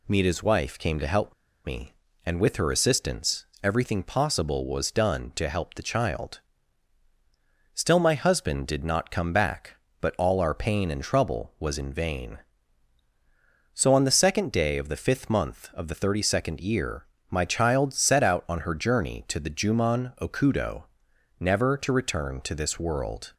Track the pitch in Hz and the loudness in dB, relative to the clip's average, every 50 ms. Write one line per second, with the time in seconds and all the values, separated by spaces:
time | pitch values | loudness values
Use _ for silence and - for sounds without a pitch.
0 | _ - 104 98 92 92 85 - - 104 110 92 71 65 - - - 87 78 76 | _ 2 2 4 4 2 2 2 2 2 2 2 0 -2 -8 -4 -2 -2 -2 0
1 | 73 71 87 104 - - _ _ _ _ _ _ _ - 65 58 65 - _ _ | -2 0 0 -2 -2 -2 _ _ _ _ _ _ _ -8 -8 -8 -10 -14 _ _
2 | _ _ _ _ _ 87 85 85 101 143 - - - 71 65 - - 123 131 - | _ _ _ _ _ -4 0 2 2 0 2 0 0 0 2 2 2 2 2 0
3 | - 71 62 55 - - - - - _ _ - - 98 101 123 127 - 113 98 | -2 -4 -8 -4 -4 -4 -4 -4 -10 _ _ -4 -2 0 0 0 0 0 -2 -4
4 | 82 - - 131 143 151 - - 82 73 73 67 65 65 67 69 65 - _ 110 | -4 -2 -2 -2 0 0 0 -2 0 0 -2 -2 -2 -2 -4 -4 -4 -2 _ 0
5 | 110 104 76 65 60 62 - - 82 73 71 90 78 - - - - - - 113 | 2 2 0 -2 -6 -8 -6 -4 -4 -2 -2 -4 -6 -6 -10 -12 -10 -4 -4 -2
6 | 120 101 69 - - - - - _ _ _ _ _ _ _ _ _ _ _ _ | -2 -2 -4 -6 -8 -12 -14 -20 _ _ _ _ _ _ _ _ _ _ _ _
7 | _ _ _ _ _ _ _ _ _ _ _ _ _ _ _ - - - 165 180 | _ _ _ _ _ _ _ _ _ _ _ _ _ _ _ -4 2 4 4 6
8 | 170 160 156 123 - 180 185 - - 78 71 69 69 - 78 71 69 80 80 82 | 6 4 2 4 2 2 2 2 0 -2 -2 -2 -2 -4 -4 -4 -2 -2 -2 -2
9 | - - - 92 85 85 85 101 104 73 - - - - - _ _ _ _ _ | -2 -4 -4 -2 -2 2 2 2 2 2 -2 -8 -14 -20 -20 _ _ _ _ _
10 | - 82 - - 90 92 95 95 87 78 73 - - 113 104 104 95 82 71 69 | -2 -2 0 2 0 2 2 2 2 0 0 0 -2 0 0 0 0 -2 -2 -4
11 | - - - 135 127 87 65 57 - - _ _ 78 76 71 73 69 69 65 78 | -4 0 0 0 0 0 -2 -6 -8 -10 _ _ -4 -4 -4 -4 -6 -6 -4 -4
12 | 82 80 73 65 62 57 53 - - _ _ _ _ _ _ _ _ _ _ _ | -4 -2 -4 -6 -8 -12 -14 -18 -20 _ _ _ _ _ _ _ _ _ _ _
13 | _ _ _ _ _ _ _ _ _ _ _ _ _ _ _ - - 135 131 135 | _ _ _ _ _ _ _ _ _ _ _ _ _ _ _ 2 4 6 6 6
14 | 135 131 - - - 190 - 220 196 135 - 87 78 73 73 71 69 71 76 - | 6 4 4 4 4 4 4 2 -2 0 0 2 2 2 0 -2 -2 -4 -6 -2
15 | - - 131 - - - 110 104 80 65 - - - - - - 85 78 80 - | 0 0 0 0 0 0 2 2 2 0 -4 -12 -20 -16 -10 -10 -8 -8 -4 -2
16 | - 98 101 107 101 - - 90 - - 78 67 - 98 117 98 71 60 55 - | 0 0 0 0 0 0 0 0 -2 -4 -8 -4 -4 -2 -2 0 -2 -4 -6 -10
17 | - _ _ _ _ _ - 90 90 - - - 113 117 123 135 143 139 - - | -16 _ _ _ _ _ 0 0 0 0 2 2 2 4 4 2 2 0 0 0
18 | - - 135 143 127 98 90 85 - - 85 85 - 85 82 76 - 113 123 120 | 2 4 4 4 4 4 2 2 0 -4 -6 -4 -2 -4 -4 -2 0 2 2 2
19 | 82 62 58 57 - - - - 73 78 76 - - 104 110 117 117 117 117 123 | 0 -2 -6 -10 -10 -8 -8 -6 -6 -6 -4 -2 0 2 2 2 2 2 0 0
20 | 123 127 - - 90 85 - - 139 143 - 69 60 55 53 - - _ _ _ | -2 -6 -8 -8 -8 -6 -2 2 2 2 2 2 -2 -4 -6 -10 -14 _ _ _
21 | _ _ _ _ _ _ _ _ 87 90 98 101 123 131 139 139 - - 127 131 | _ _ _ _ _ _ _ _ 2 2 2 4 4 2 2 0 0 0 0 0
22 | 127 - - 80 71 67 67 65 - - - 73 76 - - - 85 85 78 69 | 0 0 -4 -4 -4 -4 -6 -8 -6 -8 -4 -4 -4 -4 -4 -4 -2 -2 -2 -2
23 | 62 53 57 53 - - _ | -2 -4 -6 -10 -12 -16 _